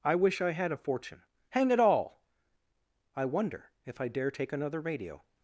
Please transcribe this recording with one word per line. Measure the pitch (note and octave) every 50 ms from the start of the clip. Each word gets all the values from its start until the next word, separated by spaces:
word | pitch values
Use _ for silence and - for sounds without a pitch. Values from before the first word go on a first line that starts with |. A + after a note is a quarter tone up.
| -
I | D3 E3
wish | F3+ F#3+ F#3+ F#3 -
I | F3+ F3+
had | D#3 E3+ F#3 E3+
a | D#3
fortune. | - _ - C3 A#2+ - - - - _ _ _ _ _ _
Hang | - B3+ C4+ B3+
it | B3 A#3
all! | A#3 G#3 E3+ A#2 E2+ - - _ _ _ _ _ _ _ _ _ _ _ _ _ _ _ _ _ _ _ _
I | C3+ C3+
wonder | B2+ C#3 F#3 A3 F3+ - - - _ _ _ _
if | C3 - -
I | C3
dare | A#2+ G#2+ C3+ C3 C#3
take | - - C3+ - -
another | C#3 D3 C#3+ D3 D#3+
radio?" | D3+ E3 D#3+ A#2+ G2 E2+ D2 D2 _ _ _ _